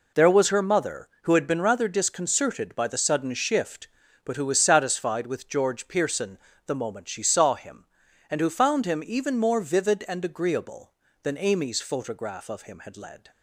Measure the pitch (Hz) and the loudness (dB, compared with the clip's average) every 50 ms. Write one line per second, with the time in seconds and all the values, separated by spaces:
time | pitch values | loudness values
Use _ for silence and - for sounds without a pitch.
0 | _ _ _ 151 156 175 185 202 190 - 196 202 190 190 214 196 139 92 78 135 | _ _ _ 6 8 8 8 8 6 6 2 0 2 2 2 2 2 -2 -10 -10
1 | - _ _ _ _ - 170 165 147 139 165 170 180 214 247 240 233 202 175 202 | -16 _ _ _ _ 4 4 4 4 2 -2 0 2 0 2 2 0 -2 0 -2
2 | 185 - - - 180 175 - - 285 254 - - 110 90 - - 117 117 - 127 | -2 -2 -4 -6 -4 -2 0 0 0 -2 -2 -4 -8 -8 -4 -4 -4 -4 -2 -2
3 | - - 151 143 131 131 123 - - - 226 190 117 - - - - _ _ _ | 0 0 0 0 0 -4 -6 -4 -2 0 0 0 0 -2 -10 -20 -20 _ _ _
4 | _ _ _ _ _ - 127 147 143 135 135 - - - 170 156 135 127 - - | _ _ _ _ _ -8 -6 -4 -2 0 2 2 6 6 6 6 6 2 -4 -2
5 | - 123 110 117 120 117 131 123 - _ - 143 135 131 123 117 - _ - 180 | -2 -2 -2 -2 -4 -6 -8 -8 -8 _ -2 0 0 0 -2 -6 -12 _ -2 -2
6 | 165 131 - - 120 98 95 _ _ _ _ _ _ - 143 135 120 110 95 101 | -2 0 -2 -4 -6 -8 -8 _ _ _ _ _ _ -6 -4 -4 -4 -6 -8 -10
7 | 87 - - - 107 - - 175 160 143 120 - - 85 65 - _ _ _ _ | -14 -12 -12 -4 -2 0 4 4 4 4 4 -2 -8 -18 -20 -20 _ _ _ _
8 | _ _ _ _ _ _ 151 156 165 160 160 - 254 285 302 285 233 180 160 151 | _ _ _ _ _ _ -2 -2 -2 -2 2 2 2 2 4 0 0 0 -2 -4
9 | 156 - 220 262 269 285 262 233 220 226 233 226 185 135 165 190 190 208 208 202 | -4 -4 -6 -4 -2 -2 -2 0 0 0 0 0 -2 0 0 0 2 2 0 0
10 | - - 180 180 180 175 156 - 170 180 156 113 95 - - - - _ _ _ | -2 -8 -6 -6 -6 -8 -6 -4 -2 0 0 -2 -4 -6 -14 -16 -18 _ _ _
11 | _ _ _ _ _ 143 139 143 185 202 202 185 151 123 110 - - - 151 131 | _ _ _ _ _ -6 -6 -2 0 0 0 0 -2 -4 -4 -6 -6 -4 -6 -6
12 | 113 - 110 - 113 107 98 92 - - 110 95 - - 98 82 - - - 104 | -4 -8 -8 -8 -8 -8 -8 -10 -10 -10 -12 -12 -12 -18 -18 -16 -16 -16 -16 -14
13 | 95 80 73 - _ - _ _ | -16 -16 -18 -20 _ -20 _ _